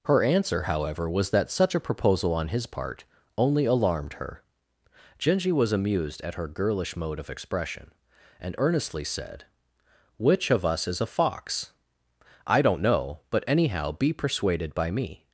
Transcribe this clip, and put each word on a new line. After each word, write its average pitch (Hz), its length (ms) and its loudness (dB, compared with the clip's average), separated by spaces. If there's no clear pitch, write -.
Her 127 180 6
answer, 131 400 2
however, 78 460 -2
was 92 200 0
"That 101 220 2
such - 240 2
a 170 40 0
proposal 95 540 2
on 80 140 0
his 117 180 -4
part - 380 -8
only 143 280 2
alarmed 92 480 2
her." - 280 -10
Genji 180 320 0
was 127 200 4
amused 98 500 0
at 82 140 -6
her 82 120 -4
girlish 92 480 -2
mode 80 240 -4
of 73 100 -10
expression, - 640 -8
and - 180 -8
earnestly 139 460 -2
said, - 420 -10
"Which 147 320 2
of 104 160 2
us 82 220 0
is 90 140 -4
a 113 40 2
fox? - 680 -2
I 123 160 4
don't 95 200 2
know, 82 380 2
but - 160 0
anyhow 107 460 0
be 139 220 0
persuaded 87 600 -2
by 82 160 0
me." 104 440 -6